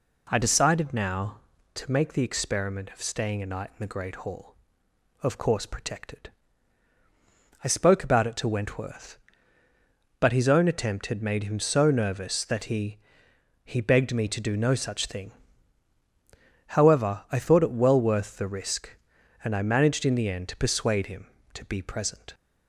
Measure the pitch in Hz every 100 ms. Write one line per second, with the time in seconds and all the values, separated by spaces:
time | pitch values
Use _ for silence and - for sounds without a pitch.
0 | _ _ - 120 117 - 139 165 151 117
1 | 95 92 101 - _ _ _ - - 135
2 | 156 - 123 - - 101 98 98 98 -
3 | - - 107 104 95 92 98 - 101 98
4 | 92 - 101 - - _ _ _ _ _
5 | _ _ 135 - - 107 - - - 104
6 | - - - _ _ _ _ _ _ _
7 | _ _ _ _ _ _ 135 - 170 190
8 | - 120 113 113 120 107 101 - 110 -
9 | - - _ _ _ _ _ _ _ _
10 | _ _ 127 123 123 147 175 165 117 98
11 | - 104 110 104 101 104 - 143 151 131
12 | 101 98 92 - - 113 - 110 104 104
13 | _ _ _ _ _ _ - 127 107 131
14 | 127 120 107 - 110 104 117 131 - 104
15 | - 101 98 - _ _ _ _ _ _
16 | _ _ _ _ _ _ _ - 151 147
17 | 104 98 - 127 - 170 160 120 127 135
18 | 113 104 98 - 98 98 - - - -
19 | _ _ _ _ 117 101 104 120 151 139
20 | 139 123 107 92 - - 127 - 117 107
21 | 98 95 - _ _ - - 98 - 110
22 | 101 - - - _ _